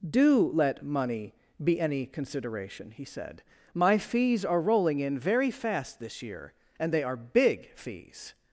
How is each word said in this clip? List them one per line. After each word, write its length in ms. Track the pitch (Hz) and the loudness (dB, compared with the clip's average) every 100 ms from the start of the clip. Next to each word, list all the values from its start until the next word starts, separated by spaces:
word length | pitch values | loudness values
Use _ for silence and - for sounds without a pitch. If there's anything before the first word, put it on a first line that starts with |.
| 165 | 0
"Do 440 | 226 294 269 156 | 4 6 6 4
let 300 | 160 143 - | 4 2 0
money 500 | 143 143 127 117 101 _ _ _ | -4 -2 -2 -4 -8 _ _ _
be 160 | 151 170 | 0 0
any 260 | 160 139 | 0 -2
consideration," 840 | 127 - 135 143 120 110 98 - - | -6 -8 -6 -6 -6 -6 -8 -12 -16
he 140 | 110 | -14
said. 380 | 135 - - - _ _ _ | -12 -10 -12 -14 _ _ _
"My 240 | 175 180 214 | 2 4 4
fees 480 | - 240 247 233 | 2 0 2 2
are 160 | 180 175 | 2 0
rolling 380 | 165 226 175 143 | 2 2 2 0
in 200 | 139 139 | -2 -2
very 320 | 147 240 269 | 0 0 0
fast 480 | - 233 180 127 - | -2 -4 -4 -6 -12
this 240 | 113 - | -14 -10
year, 300 | 117 87 73 _ _ _ | -12 -12 -14 _ _ _
and 140 | 160 | -2
they 100 | 156 | 0
are 140 | 127 127 | -2 -6
big 580 | 120 - 262 101 - | 0 4 4 2 -10
fees. 580 | - 131 92 - - - _ _ | -14 -12 -12 -16 -20 -20 _ _